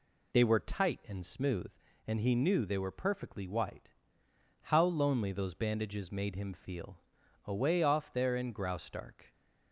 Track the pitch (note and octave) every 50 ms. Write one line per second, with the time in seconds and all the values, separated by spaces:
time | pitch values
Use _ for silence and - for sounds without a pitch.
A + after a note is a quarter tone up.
0 | _ _ _ _ _ _ - B2 B2 A2 A2+ G#2+ - - - - G3 F3+ A#2 -
1 | - - G2 F#2+ F2+ - - - C3+ C#3+ A#2+ F#2 - - - _ _ _ _ _
2 | _ - A2 A2 G#2+ B2+ B2 A#2+ C3+ F3 G3+ D#3 G#2+ F2+ G2+ G2 F#2+ F#2+ - -
3 | - G3 G3+ - - - - G#2 G2 F2+ G2 A2+ G#2+ F2+ - - _ - _ _
4 | _ _ _ _ _ _ _ _ _ _ _ _ _ - D3+ D#3 E3+ F3+ F3 D3+
5 | C#3+ C#3+ C#3 B2 G#2 G2 F#2+ F#2+ G2 F#2 F2 _ A2+ G#2+ G#2+ G#2+ A2 G2+ G2+ G#2
6 | F#2+ F2 G2+ G2 G2+ G#2 F#2 F#2+ G2+ G2 F#2 - - G2+ F2+ E2+ D#2+ - F#2 -
7 | _ _ _ _ _ _ _ _ _ G#2 G2+ G2+ B2+ D3+ F3 F3 D#3+ C#3+ D3 D#3
8 | - - _ B2+ B2+ B2+ B2 B2 B2 B2 G#2+ - F#2+ F#2 F#2 E2+ - - - F#2
9 | - - - - - - _ _ _ _ _ _ _ _